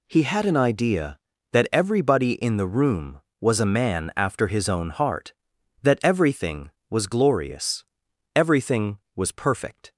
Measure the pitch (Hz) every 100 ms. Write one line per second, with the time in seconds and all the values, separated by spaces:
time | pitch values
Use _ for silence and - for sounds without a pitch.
0 | _ 165 139 208 208 151 123 107 120 92
1 | 73 69 _ _ _ 120 120 151 190 214
2 | 139 135 123 - 120 107 92 110 143 92
3 | 71 71 _ _ 107 110 104 104 123 85
4 | 80 - 95 - 110 107 101 90 85 -
5 | 147 90 - _ _ _ _ _ 139 139
6 | 170 185 156 135 85 76 73 _ _ 110
7 | 98 117 139 107 71 69 - - _ _
8 | _ _ _ 151 165 147 - 120 104 101
9 | _ - 92 - 143 123 - _ -